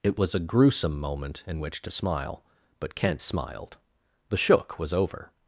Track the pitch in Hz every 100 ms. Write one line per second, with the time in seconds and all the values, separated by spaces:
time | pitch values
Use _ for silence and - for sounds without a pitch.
0 | 101 101 92 95 82 117 139 - 82 73
1 | 73 71 69 - - 80 78 - - -
2 | 190 151 135 - _ _ _ _ - -
3 | 98 73 - 90 67 55 - - _ _
4 | _ _ _ 104 - 180 - - 80 87
5 | 95 - - _